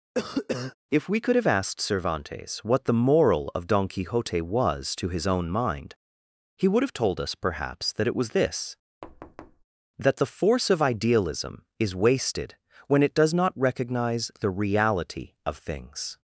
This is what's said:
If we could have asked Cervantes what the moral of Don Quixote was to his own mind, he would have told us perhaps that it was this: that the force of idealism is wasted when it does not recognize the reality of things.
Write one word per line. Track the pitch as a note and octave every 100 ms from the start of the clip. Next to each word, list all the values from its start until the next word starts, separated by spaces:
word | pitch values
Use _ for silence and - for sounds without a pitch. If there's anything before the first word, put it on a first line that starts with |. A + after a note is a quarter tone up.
| _ - - C4+ - B2 B2+ _ _
If | D3 -
we | A3
could | B3 B3
have | G#3
asked | G2+ F#2+ -
Cervantes | - G2 E2+ D#2+ D2 - - -
what | G2+ C3 -
the | A#2
moral | B2 D#3 C3+ D#2+ C#2+
of | - F2
Don | G2+ F#2+
Quixote | - F2+ A#2 - F2
was | E2+ A2 A2 C#2+ C2+ -
to | F#2
his | E2+
own | F#2 F#2 E2+
mind, | G2 B2 D2 - - _ _ _ _ _ _
he | F#3
would | G#3+
have | C4 -
told | A2 D#2
us | C#2+ -
perhaps | F#2 D#2+ C2 B1 -
that | - A2
it | A2
was | A#2
this: | G3 D3+ - - - _ _ - - - - - _ _ _ _ -
that | C3+ -
the | C#3
force | - F3+ A#3+ -
of | F3
idealism | C#3+ A2+ A2+ A#2 E2+ C2+ C2 G1+ _ _
is | A2
wasted | F2+ A2 C3 - - C2 - _ - -
when | C#3+
it | C#3+
does | - D#3
not | F3 F#3
recognize | - C3 - B2 B2 A#2+ A#2 A2+ _
the | G#2
reality | F#2 G#2 G2+ A2 F#2+ E2 - A#1 _
of | - D#2
things. | - C#2+ B1+ - - - _